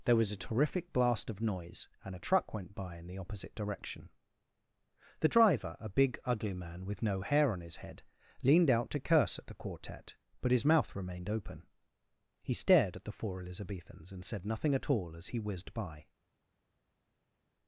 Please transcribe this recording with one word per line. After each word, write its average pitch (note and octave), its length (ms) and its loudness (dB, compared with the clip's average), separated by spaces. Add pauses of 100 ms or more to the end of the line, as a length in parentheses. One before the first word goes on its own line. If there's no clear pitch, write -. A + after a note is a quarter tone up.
There A#2+ 100 6
was A2 160 4
a G#2 60 -4
terrific - 560 -2
blast B2 360 2
of G#2 120 -6
noise, F2+ 460 -4 (160)
and G2 120 -8
a F2+ 100 -10
truck - 280 0
went F#2+ 200 -6
by F2+ 240 -6
in E2+ 100 -10
the F#2 120 -8
opposite - 360 -6
direction. - 540 -6 (1080)
The D#3 100 4
driver, D3+ 500 4
a A2 100 -6
big, C3 360 2
ugly G#2+ 300 0
man F2 300 -6
with G2+ 180 -2
no G2 180 2
hair C#3+ 300 4
on F2+ 100 -4
his E2+ 160 -8
head, - 240 -10 (400)
leaned D3+ 300 6
out A#2 200 2
to D3 80 -2
curse - 380 2
at - 80 -12
the - 140 -12
quartet, - 560 -8 (260)
but B2 100 2
his A#2 140 2
mouth D#3 300 2
remained F2+ 340 -6
open. G2 380 -4 (720)
He - 160 -4
stared A#2+ 400 4
at - 100 -12
the G#2+ 60 -6
four F#2+ 280 -4
Elizabethans F2+ 720 -8
and F#2 140 -8
said G2 180 -2
nothing A2+ 300 0
at - 160 -2
all F2+ 260 0
as E2 120 -10
he A#2 120 -4
whizzed G#2 340 -6
by. D#2+ 340 -6 (1600)